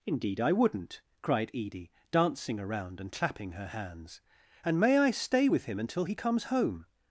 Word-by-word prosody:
"Indeed 100 +1 -2
I 145 - +4
wouldn't," 190 - +1 0.2
cried 110 0 0
Edie, 95 -7 -7 0.2
dancing 165 -9 +1
around 95 -3 -6
and 95 0 -10
clapping 100 0 -3
her 100 +3 -10
hands. 85 -7 -10 0.4
"And 165 0 +2
may 250 +7 +7
I 280 -2 +6
stay 255 +4 +3
with - - +3
him 105 -4 -5
until 145 +12 -2
he 200 +4 -3
comes 235 0 -1
home?" 110 - 0
110 Hz, 175 wpm, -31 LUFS, -, 0.4 s, may